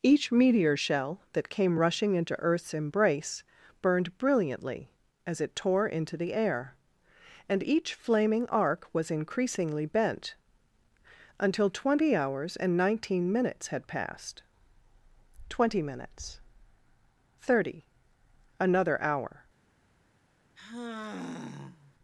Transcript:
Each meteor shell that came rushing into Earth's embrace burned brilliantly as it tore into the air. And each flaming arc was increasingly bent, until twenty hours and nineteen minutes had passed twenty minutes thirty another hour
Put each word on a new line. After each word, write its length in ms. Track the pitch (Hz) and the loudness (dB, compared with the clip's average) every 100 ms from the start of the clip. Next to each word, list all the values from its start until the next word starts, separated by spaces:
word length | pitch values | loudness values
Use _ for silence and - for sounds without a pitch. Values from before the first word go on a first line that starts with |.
Each 280 | 254 285 - | 6 4 4
meteor 440 | 240 254 226 160 | 4 6 6 4
shell 460 | 143 - 143 131 185 _ | 2 0 -2 -2 -8 _
that 160 | 165 - | -4 -4
came 280 | - 190 165 | 0 2 4
rushing 380 | 165 - 208 | 2 2 0
into 260 | 180 165 - | 0 -2 -2
Earth's 340 | 170 170 - | 0 0 -2
embrace 720 | 156 151 196 208 143 - - - _ - _ | -6 -4 2 2 2 -6 -12 -16 _ -20 _
burned 360 | 185 180 175 _ | 0 2 0 _
brilliantly 720 | 262 269 156 120 131 120 135 _ _ _ - | 2 2 2 -4 -6 -8 -12 _ _ _ -8
as 160 | 165 | -4
it 140 | 147 - | -4 -2
tore 300 | 196 190 220 | 0 2 0
into 300 | 160 156 151 | -2 -4 -4
the 160 | 170 | -4
air. 420 | 214 220 123 131 _ _ _ _ _ - - - | 0 0 -2 -6 _ _ _ _ _ -20 -20 -4
And 120 | 196 | -2
each 320 | - 311 - | 2 0 0
flaming 540 | - - 220 214 220 240 | -8 2 4 4 0 0
arc 400 | 220 165 165 - | 2 2 0 -2
was 180 | 165 160 | -4 -2
increasingly 720 | 156 156 - 254 - 165 151 | -4 -2 -2 -2 -2 -2 -2
bent, 520 | 156 214 208 - - - _ _ _ _ _ _ - - - - | -2 0 0 -2 -10 -14 _ _ _ _ _ _ -20 -20 -20 -2
until 320 | 196 190 202 | -2 2 0
twenty 460 | - 269 294 311 196 | 0 0 2 2 2
hours 400 | 135 135 165 - | 0 -4 -6 -4
and 220 | 185 175 | 0 2
nineteen 540 | 190 220 - 185 180 | 2 0 -2 -2 0
minutes 360 | 220 233 - - | 0 -2 -4 -8
had 200 | 139 - | -8 -6
passed 540 | 147 95 - - - _ _ _ _ _ _ _ - _ - - | -8 -8 -10 -16 -18 _ _ _ _ _ _ _ -20 _ -20 -12
twenty 340 | - 233 208 | 0 2 2
minutes 580 | 147 127 - - - - - - - _ _ _ _ _ _ _ | -4 -8 -14 -14 -16 -16 -20 -20 -20 _ _ _ _ _ _ _
thirty 440 | - 240 160 165 _ _ _ _ _ _ _ _ | 2 2 2 -6 _ _ _ _ _ _ _ _
another 420 | 185 185 175 143 | 2 4 2 0
hour 420 | 151 143 113 - _ _ _ _ _ _ _ _ _ _ _ - 202 233 233 226 214 196 87 85 78 143 67 - - _ | 0 -2 -4 -12 _ _ _ _ _ _ _ _ _ _ _ -20 -18 -12 -10 -10 -10 -10 -10 -10 -12 -14 -16 -18 -20 _